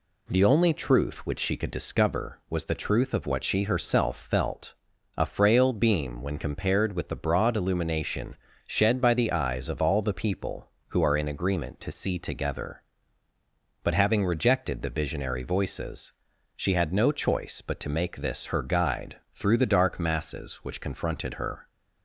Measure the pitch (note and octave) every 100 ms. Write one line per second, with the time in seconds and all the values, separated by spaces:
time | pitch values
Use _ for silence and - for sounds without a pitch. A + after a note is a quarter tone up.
0 | _ _ - F#2 G2+ D3+ F3 D#3 - B2
1 | A#1 - - C2+ - D2 C#2 E2 - -
2 | G#2+ C#2 G#1+ - _ D#2+ - D#2+ - G#2+
3 | B2+ G2+ D2+ C2+ - G2 G2+ F2+ - A#2+
4 | B1 - - G2+ A#1+ - - - _ _
5 | _ - D#2+ - G#2 A#2 C3 A2+ A2+ F2+
6 | C2+ A#1+ C#2 D2 D#2 C#2+ F#2+ G2 G#2+ F2
7 | - C#2 D#2+ F2 A2+ G#2+ F#2 F2+ E2 D#2+
8 | D2+ C#2 A1 - _ _ - - G#2+ B2+
9 | A#2+ A#2 A2+ D#2+ C2 B1+ D2+ D2 D#2+ G2+
10 | G2+ - A2 F#2+ A1 G1+ - _ _ F2+
11 | D#2 D2 D2 D2 F2+ F#2 B1+ - - -
12 | G2 F2+ - C#2 C#2+ C#2+ - - _ _
13 | _ _ _ _ _ _ _ _ - E2
14 | G2+ G#2+ F#2 D#2+ A#2 C3+ - B1 C#2 C2+
15 | D2 C#2+ C2 B1+ A#1+ F#2 G2 - A1+ G#1+
16 | - _ _ _ _ - - F2 E2 F#2
17 | B2 D3 - A#1+ - - - D2+ D2+ D2+
18 | F2 - C#2 A#1+ - D2+ C2 F2 E2 A1
19 | G1+ - _ - G2+ A2+ A#2 F#2+ F#2 -
20 | E2 D#2+ - G1+ G#1+ - C#2+ - D2+ C2+
21 | E2+ D#2 B1+ - A1 G#1+ - _ _ _